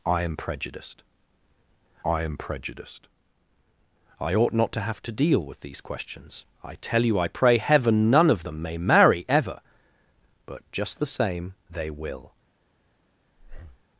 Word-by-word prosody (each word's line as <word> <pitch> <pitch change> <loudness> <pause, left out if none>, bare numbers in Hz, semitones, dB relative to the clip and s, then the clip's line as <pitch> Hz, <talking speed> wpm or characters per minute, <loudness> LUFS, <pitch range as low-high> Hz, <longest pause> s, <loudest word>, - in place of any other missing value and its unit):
'I 90 0 +1
am 80 -3 -5
prejudiced - - -9 1.0
I 80 0 0
am 75 -2 -6
prejudiced. - - -10 1.1
I - - -2
ought 115 +2 +3
not 115 0 +1
to 115 - -3
have 110 -1 -6
to 115 - -7
deal 145 - +3
with 70 - -13
these 70 0 -10
questions. - - -11 0.2
I - - -13
tell 115 +1 0
you, 110 -4 +2
I 85 - 0
pray 120 +3 +4
Heaven 115 -4 +4
none 160 +4 +7
of 90 - +1
them 80 -2 -9
may 85 0 -6
marry 85 0 +6
ever; - - +1 0.9
but, - - -13
just 105 +1 -3
the 150 - -1
same, 95 -9 -3 0.2
they 80 -2 -6
will! 75 +1 -10
100 Hz, 145 wpm, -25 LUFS, 85-115 Hz, 1.1 s, none